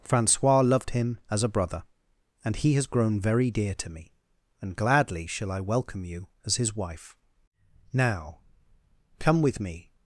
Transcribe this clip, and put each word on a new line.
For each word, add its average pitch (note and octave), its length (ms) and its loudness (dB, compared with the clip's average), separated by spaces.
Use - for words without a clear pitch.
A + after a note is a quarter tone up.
Francois C3+ 600 4
loved B2+ 300 2
him A#2+ 280 -2
as G#2+ 140 0
a A#2+ 60 0
brother, F2+ 340 -2
and A2 120 -2
he D3+ 180 2
has C3+ 140 0
grown A2 320 2
very A2+ 320 2
dear G#2 240 -2
to - 140 -10
me, D#2+ 240 -16
and F#2+ 140 -8
gladly G#2+ 520 0
shall G2 240 -6
I F#2+ 100 -4
welcome G2+ 440 -4
you F2 240 -12
as G#2+ 120 0
his G#2+ 180 -2
wife. F2 420 -8
"Now, G2+ 480 0
come E3 220 4
with C#3 180 2
me. F2 320 -8